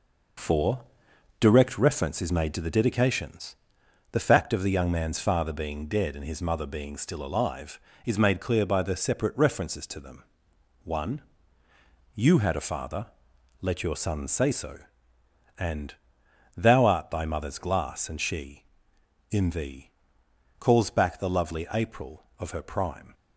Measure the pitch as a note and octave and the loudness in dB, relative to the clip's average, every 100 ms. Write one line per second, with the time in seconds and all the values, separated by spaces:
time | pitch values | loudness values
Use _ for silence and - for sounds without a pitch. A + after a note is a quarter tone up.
0 | _ _ _ - - D#2 E2+ B2+ - _ | _ _ _ -12 0 2 2 -2 -10 _
1 | _ _ _ _ A2 A#2 G#2+ - C3+ - | _ _ _ _ 8 8 6 4 2 2
2 | D#2 - E2 E2+ D#2+ D2+ E2 A2 A#2 - | -4 -4 -2 0 0 -2 0 2 2 2
3 | B2+ - D2 - - - _ _ _ _ | 0 0 -8 -14 -18 -18 _ _ _ _
4 | _ - - A#2+ - G#2 F#2+ F#2 F2 E2+ | _ -4 6 4 6 0 2 2 2 0
5 | D#2+ D#2+ - F2 D#2+ D2+ D2+ D2 D2+ G#2 | -2 -2 0 0 0 -4 -6 -6 -2 -2
6 | E2 C#2+ C#2 D#2 E2+ D#2+ D2 D2+ C#2+ D2 | -2 -4 -8 -6 -4 -4 -4 -8 -8 -10
7 | - D#2+ C#2 F2 A#2 C2 C2+ - _ - | -10 -10 -4 -2 -2 -6 -14 -18 _ -12
8 | - G2+ G#2+ F2+ - A2+ G2 G2 F#2 F2+ | -4 2 4 2 0 0 2 0 0 -2
9 | - A#2+ A2 - C#3+ - E2 D2+ - D#2 | -2 -2 -2 2 2 2 -8 -8 -12 -14
10 | C2+ B1+ _ _ _ _ _ _ - D#2+ | -16 -20 _ _ _ _ _ _ -6 -4
11 | D#2 D3 _ _ _ _ _ _ _ _ | -4 -8 _ _ _ _ _ _ _ _
12 | _ - B2 F3 G2+ D2+ - D2 B1+ F#2+ | _ 2 4 6 4 0 -4 -6 -6 -8
13 | G#2+ _ _ _ _ _ F#2+ E2+ F2 D2+ | -8 _ _ _ _ _ -4 -2 -4 -4
14 | - D2+ C#2 - C#3 - C#2+ C#2+ - _ | -4 -4 -4 0 0 -2 -8 -16 -20 _
15 | _ _ _ _ _ - F2 D2+ C#2+ - | _ _ _ _ _ -6 -4 -4 -8 -14
16 | _ _ _ _ _ - A2 B2+ A#2 E2+ | _ _ _ _ _ 2 4 6 6 2
17 | - E2 D#2+ D#2 D2 - F2 F#2 C2+ - | -2 -4 -2 -4 -6 -8 -2 -2 -2 -8
18 | - D#2 - E2+ C#2 C#2 _ _ _ _ | -10 -6 -4 -6 -8 -16 _ _ _ _
19 | _ _ _ G#2 F2+ E2 C#2+ C2+ - _ | _ _ _ 0 2 0 -6 -10 -20 _
20 | _ _ _ _ _ _ - A#2 G#2+ - | _ _ _ _ _ _ 4 4 4 2
21 | F#2 - F#2+ F2+ E2 D#2+ E2+ A2+ A2+ - | 0 0 -2 0 -2 -6 -4 -4 -4 -8
22 | C2+ D#2 _ _ F#2 E2 - - F2+ - | -14 -16 _ _ -10 -10 -6 -4 -4 -6
23 | - - _ | -18 -20 _